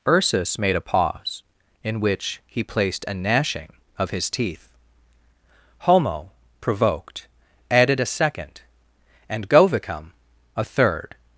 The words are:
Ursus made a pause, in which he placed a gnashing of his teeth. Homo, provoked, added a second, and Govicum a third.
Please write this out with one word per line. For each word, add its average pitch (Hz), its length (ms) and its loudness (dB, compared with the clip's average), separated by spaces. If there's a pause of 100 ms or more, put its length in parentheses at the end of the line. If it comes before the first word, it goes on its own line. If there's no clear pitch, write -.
Ursus 127 500 2
made 98 180 0
a 85 60 0
pause, - 600 -2 (400)
in 110 160 -4
which 101 480 -2
he - 160 -6
placed 101 440 -2
a 101 60 -6
gnashing 98 560 -2 (280)
of 95 140 -2
his 92 200 -6
teeth. 92 400 -6 (1080)
Homo, 98 520 2 (300)
provoked, 101 680 -2 (440)
added 127 280 4
a 127 60 0
second, - 560 -4 (680)
and 110 200 -6
Govicum 107 600 4 (440)
a 110 100 -2
third. 95 500 0 (240)